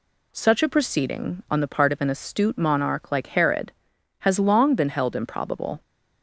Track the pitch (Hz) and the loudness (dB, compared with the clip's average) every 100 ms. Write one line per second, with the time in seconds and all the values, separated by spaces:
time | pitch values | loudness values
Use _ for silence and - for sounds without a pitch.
0 | _ _ _ - - 226 311 302 262 - | _ _ _ 0 2 2 2 0 0 -2
1 | 131 - - 180 - 151 147 - 143 143 | -2 -4 -6 -8 -2 -2 0 2 2 2
2 | 139 135 - - 208 190 160 143 143 139 | -2 -4 -6 0 0 0 0 2 0 -4
3 | - 143 - 185 160 - - _ _ _ | -4 -4 -2 0 2 0 -6 _ _ _
4 | _ _ 196 185 202 214 285 233 143 143 | _ _ 0 2 4 4 4 2 0 0
5 | 127 110 113 - - - - - _ _ | -2 -2 -6 -6 -6 -6 -6 -8 _ _
6 | _ _ | _ _